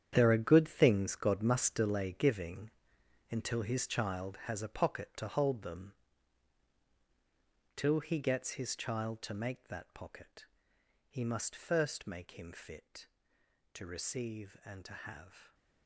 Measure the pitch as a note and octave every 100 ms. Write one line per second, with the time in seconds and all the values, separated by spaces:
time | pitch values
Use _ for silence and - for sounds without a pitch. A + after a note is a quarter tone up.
0 | _ B2+ A#2 A2+ A2+ D#3+ D#3 - C#3+ G2+
1 | F#2+ - G#2 G2 A2 B2+ - - G#2+ G#2
2 | F#2+ F#2 C#3+ G#2 E2+ F#2 A2 _ _ _
3 | _ _ _ A#2 - A#2 G#2 B2+ - -
4 | G#2 F#2 F#2+ G2+ - G#2+ G#2+ - E3+ -
5 | - - G#2+ - C#3 B2 F#2+ E2+ G2+ _
6 | _ _ _ _ _ _ _ _ _ _
7 | _ _ _ _ _ _ _ - C#3+ D#3
8 | - D#3+ C3 B2+ - - B2 - - A2+
9 | A2 A2 - G#2 A#2+ C3 _ F2 - -
10 | E2+ - - - - _ _ _ _ _
11 | _ C3 A#2 A2+ - - - E3+ D3 -
12 | - F2 F2+ - E2+ - - D#2 _ -
13 | - _ _ _ _ _ _ - F2 F2
14 | - C3 A#2 A2 G2 - G#2 F#2+ - G#2
15 | - D2+ F2 - - _ _ _